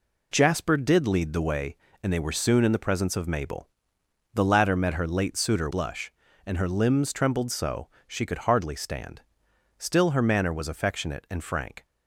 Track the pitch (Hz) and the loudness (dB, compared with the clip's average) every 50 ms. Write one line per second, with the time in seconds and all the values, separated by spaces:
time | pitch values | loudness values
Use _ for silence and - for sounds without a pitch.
0 | _ _ _ _ _ _ - - 139 156 165 - - - 156 143 127 120 165 180 | _ _ _ _ _ _ 2 4 4 4 4 0 0 0 0 2 4 4 4 4
1 | 143 110 95 90 85 78 76 85 80 78 76 71 71 69 - _ _ _ _ _ | 4 4 2 2 2 0 0 -2 0 0 -2 -2 -4 -6 -10 _ _ _ _ _
2 | - 98 90 82 76 78 78 - - 117 120 123 117 110 110 110 - - 98 87 | -2 -2 0 0 0 -2 -4 -2 2 4 4 6 6 4 2 0 0 -2 0 0
3 | 95 90 - 95 85 85 80 76 69 - - 50 - _ _ _ _ _ _ _ | 0 -2 -2 -4 -4 -4 -4 -4 -4 -6 -8 -12 -12 _ _ _ _ _ _ _
4 | _ _ _ _ _ _ - 107 98 98 104 104 107 101 92 90 92 90 85 80 | _ _ _ _ _ _ -2 0 2 4 4 4 4 4 2 2 0 0 0 -2
5 | 87 80 85 95 98 - - - - - 113 87 80 73 67 92 80 58 - - | -4 -2 0 -2 -2 -2 -2 -4 -2 0 0 0 0 -2 -4 -4 -6 -6 -8 -10
6 | - - _ _ _ _ _ _ _ 98 95 85 95 87 90 101 110 120 135 139 | -14 -14 _ _ _ _ _ _ _ -6 -2 -2 -2 0 0 2 2 2 2 2
7 | 143 - - - 139 135 127 123 123 123 - - - 71 60 - - _ _ _ | 0 -2 -2 0 0 0 0 -2 -4 -4 -4 -4 -4 -4 -4 -6 -10 _ _ _
8 | _ _ - - 120 - 95 - - - 120 117 85 76 73 - - - - 62 | _ _ -8 -8 -6 -6 -6 -4 0 2 2 2 0 -4 -8 -8 -8 -10 -10 -10
9 | 57 50 - - _ _ _ _ _ _ _ _ _ _ _ _ - - - 170 | -10 -12 -16 -18 _ _ _ _ _ _ _ _ _ _ _ _ -8 0 2 2
10 | 180 175 139 135 120 113 107 104 95 87 82 80 76 78 76 - - 101 - - | 2 4 2 2 2 4 4 4 2 2 -2 -2 -6 -6 -6 -2 -2 -2 -2 -4
11 | - 80 71 60 _ _ 92 87 - - 92 78 64 - - - _ _ _ _ | -6 -6 -6 -8 _ _ -8 -8 -6 -4 -6 -6 -6 -8 -14 -20 _ _ _ _
12 | _ | _